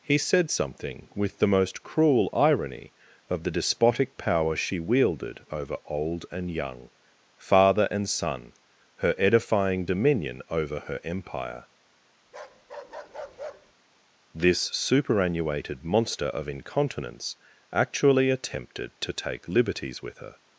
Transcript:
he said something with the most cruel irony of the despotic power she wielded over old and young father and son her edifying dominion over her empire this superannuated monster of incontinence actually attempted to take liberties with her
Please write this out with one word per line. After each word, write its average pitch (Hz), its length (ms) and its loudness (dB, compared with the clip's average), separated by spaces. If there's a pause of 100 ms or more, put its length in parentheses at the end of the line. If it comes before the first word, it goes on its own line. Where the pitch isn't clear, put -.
he 143 160 2
said 175 320 2
something 67 640 -6
with 101 220 -2
the 104 100 4
most 95 360 2
cruel 139 500 2
irony 98 580 0 (380)
of 85 140 -2
the 87 80 0
despotic 117 680 2
power 82 380 0
she - 240 -4
wielded 85 720 0
over 73 340 -6
old 80 460 -4
and 90 200 -6
young 65 380 -8 (480)
father 98 540 6
and 101 180 -2
son 64 440 -4 (420)
her 87 220 2
edifying 98 680 4
dominion 90 680 0
over 73 320 -4
her 69 240 -8
empire 64 600 -8 (2750)
this 87 280 2
superannuated 85 1200 0
monster 95 420 0
of 73 220 -4
incontinence 69 880 -6 (360)
actually 131 580 2
attempted 64 680 -8
to - 120 -6
take 65 360 -8
liberties 92 520 0
with 60 180 -14
her 53 180 -14 (220)